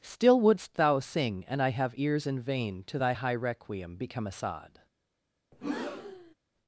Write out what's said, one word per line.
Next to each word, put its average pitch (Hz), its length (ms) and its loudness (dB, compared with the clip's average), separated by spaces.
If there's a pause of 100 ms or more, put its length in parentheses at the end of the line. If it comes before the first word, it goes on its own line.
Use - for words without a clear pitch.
Still 247 380 6
wouldst 214 320 4
thou 147 240 4
sing, 120 500 -2
and 139 140 -2
I 131 80 4
have 123 280 -2
ears 147 280 0
in 135 140 -2
vain 117 460 -4
To - 120 -8
thy 131 160 2
high 123 240 -2
requiem 104 600 -6
become 113 320 -6
a 92 40 -8
sod. 87 500 -8 (1900)